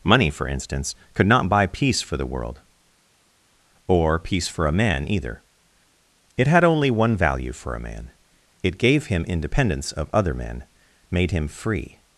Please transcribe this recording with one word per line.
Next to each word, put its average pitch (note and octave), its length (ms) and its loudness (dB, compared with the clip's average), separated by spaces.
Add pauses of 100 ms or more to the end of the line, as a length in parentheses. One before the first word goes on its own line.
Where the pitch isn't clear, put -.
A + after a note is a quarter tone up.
Money, F#2+ 280 4
for C2 160 -6
instance, C#2 480 -6 (180)
could F#2+ 140 4
not A2 220 4
buy G2+ 180 4
peace - 340 -2
for - 160 -8
the C2 80 -4
world; B1 360 -8 (1300)
or E2 300 4
peace F2 280 -4
for - 200 -2
a D2 60 2
man, E2 360 0
either. C2 340 -6 (960)
It B2+ 120 2
had E3+ 160 6
only D3+ 260 4
one A2+ 260 2
value C2+ 380 -2
for B1+ 200 -10
a A1+ 60 -8
man; A1+ 300 -12 (520)
it F2+ 140 0
gave C3+ 300 2
him E2+ 200 0
independence D#2+ 680 -2
of D#2 200 -6
other F2+ 220 0
men, A#1+ 300 -10 (460)
made F2+ 200 2
him D#2+ 180 0
free. - 520 -6 (180)